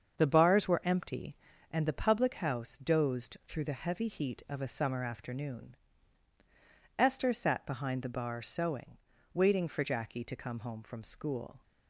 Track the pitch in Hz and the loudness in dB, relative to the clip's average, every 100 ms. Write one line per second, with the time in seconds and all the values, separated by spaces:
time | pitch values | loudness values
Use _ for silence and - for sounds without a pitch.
0 | _ - 147 160 170 202 - 175 180 185 | _ 0 4 6 8 6 4 0 2 0
1 | - - - - - - _ 165 156 - | -2 -6 -8 -12 -20 -20 _ 0 0 2
2 | - 214 254 - 165 120 117 - 135 160 | 2 4 2 0 -2 -2 -4 -8 2 4
3 | 143 127 - - - 160 147 131 175 175 | 4 0 -6 -16 -8 -4 -4 -4 -4 -2
4 | 226 - 139 107 - 139 131 - 139 131 | -4 -2 -4 -4 -8 -6 -4 0 0 0
5 | 123 117 - 127 147 120 127 123 _ _ | -4 -6 -8 -6 -6 -8 -14 -20 _ _
6 | _ _ _ _ _ _ - _ _ - | _ _ _ _ _ _ -20 _ _ 2
7 | 262 - 254 233 160 131 - 127 135 131 | 2 4 0 2 2 0 -2 -4 -2 -2
8 | 123 123 120 120 - - 170 135 - - | -2 -4 -4 -4 -2 0 0 -2 -8 -20
9 | _ _ _ 170 190 190 170 - 139 120 | _ _ _ 2 4 4 0 -2 -2 -2
10 | 110 120 117 135 123 117 120 110 110 113 | -4 -6 -6 -6 -6 -6 -6 -10 -10 -10
11 | 110 - 151 127 - - _ _ | -10 -6 -4 -4 -6 -16 _ _